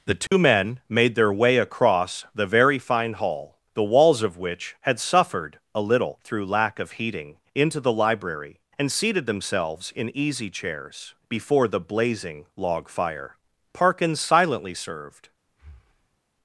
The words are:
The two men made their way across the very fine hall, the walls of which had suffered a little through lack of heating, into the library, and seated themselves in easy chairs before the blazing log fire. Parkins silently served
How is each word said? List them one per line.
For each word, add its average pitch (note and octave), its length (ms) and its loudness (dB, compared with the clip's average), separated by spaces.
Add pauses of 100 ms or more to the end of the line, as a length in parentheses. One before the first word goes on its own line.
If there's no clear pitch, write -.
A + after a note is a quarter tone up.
The G2+ 100 -2
two F#3+ 240 0
men A#2+ 400 4 (100)
made A#2 240 2
their G#2+ 180 4
way A#2+ 260 4
across G2 760 0
the G#2 140 -2
very B2+ 320 4
fine A#2 340 -2
hall, F2 460 -6 (160)
the A2 80 0
walls B2 400 6
of F2+ 140 -4
which F2+ 440 -8
had C3 180 -2
suffered F#2+ 600 0 (160)
a G#2+ 60 0
little G#2 420 0
through G#2 240 -6
lack G#2 320 -2
of F2+ 140 -8
heating, F2 440 -10 (160)
into D3+ 260 0
the B2+ 120 0
library, G2+ 680 -2 (200)
and C#3+ 120 0
seated F#3+ 360 -2
themselves F#2 680 -6
in A#2 200 -8
easy C3+ 340 -6
chairs D2+ 640 -12 (140)
before B2 400 2
the F#2+ 140 -2
blazing G2+ 640 -4 (100)
log E2+ 320 -4
fire. D#2 480 -6 (380)
Parkins F3 480 2
silently B2+ 520 2
served D2+ 560 -14 (1160)